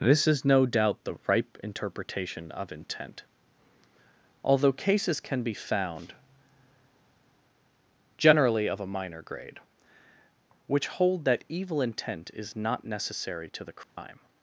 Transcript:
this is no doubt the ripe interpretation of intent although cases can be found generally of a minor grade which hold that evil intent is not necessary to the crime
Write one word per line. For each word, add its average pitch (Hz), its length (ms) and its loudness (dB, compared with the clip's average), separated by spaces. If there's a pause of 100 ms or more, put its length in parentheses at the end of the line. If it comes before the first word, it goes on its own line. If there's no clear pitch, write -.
this 147 240 6
is 151 180 4
no 135 220 6
doubt 110 380 0
the 90 140 -6 (100)
ripe 107 340 2
interpretation 95 920 -8
of 95 180 -8
intent - 540 -12 (1200)
although 135 260 6
cases 196 480 0
can 127 240 -4
be 113 100 -2
found 87 600 -4 (2000)
generally 123 520 6
of 95 100 -2
a 98 80 -6
minor 92 340 -6
grade 64 380 -12 (1080)
which 143 200 0
hold 185 380 0
that 123 240 2
evil 175 320 -4
intent 110 520 -6
is 104 220 -10
not 110 300 -4
necessary 92 640 -6
to - 160 -12
the 82 80 -12
crime - 480 -16 (220)